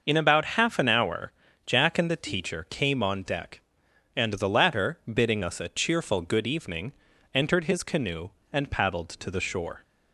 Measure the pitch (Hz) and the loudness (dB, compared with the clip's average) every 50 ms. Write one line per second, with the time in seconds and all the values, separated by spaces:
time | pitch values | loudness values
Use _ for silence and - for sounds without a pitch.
0 | _ - 147 160 156 151 147 156 151 - - - 226 233 - - - 123 110 117 | _ 2 2 4 6 6 6 6 2 0 2 2 2 2 2 2 2 4 4 4
1 | 110 87 82 - - - _ _ _ _ _ _ _ - - 123 147 165 - - | 2 0 -2 -6 -8 -12 _ _ _ _ _ _ _ 0 2 4 4 4 2 2
2 | 170 170 165 - - - - 95 90 - - 80 80 _ - - 143 139 139 127 | 0 0 -2 -4 -4 -6 -6 -4 -4 -6 -8 -8 -8 _ -4 -2 0 0 2 2
3 | 107 95 98 98 92 - 95 85 82 - - - _ _ _ _ _ _ _ _ | 0 0 0 -2 -4 -4 -4 -6 -6 -12 -18 -20 _ _ _ _ _ _ _ _
4 | _ _ _ 131 117 110 101 98 104 95 101 123 165 185 127 107 92 120 175 _ | _ _ _ -2 0 0 0 0 0 2 4 4 4 4 2 0 -2 -2 -2 _
5 | _ - 110 123 120 113 110 107 95 - - - 87 - _ - - - 165 170 | _ -4 0 2 2 2 2 0 -2 -4 -4 -6 -10 -8 _ -4 -2 0 0 -2
6 | - - 107 90 85 - 110 110 107 123 143 160 - - 87 80 80 - - _ | 0 0 -2 -2 0 0 0 0 0 0 -6 -6 -6 -8 -8 -8 -8 -10 -12 _
7 | _ _ _ _ _ _ - 135 147 - 175 180 160 147 185 175 - - - 160 | _ _ _ _ _ _ 0 0 2 2 2 2 2 0 -2 -2 -2 -4 -2 -2
8 | 127 92 82 80 85 101 _ _ _ _ - 143 143 - - - 101 95 87 85 | -2 -2 -4 -6 -8 -12 _ _ _ _ -4 -4 -2 -2 0 0 0 0 0 -2
9 | 80 - - - - 101 92 92 - - - 95 85 82 - - _ _ _ _ | -8 -8 -12 -10 -10 -6 -4 -4 -4 -4 -4 -6 -6 -6 -10 -12 _ _ _ _
10 | _ _ | _ _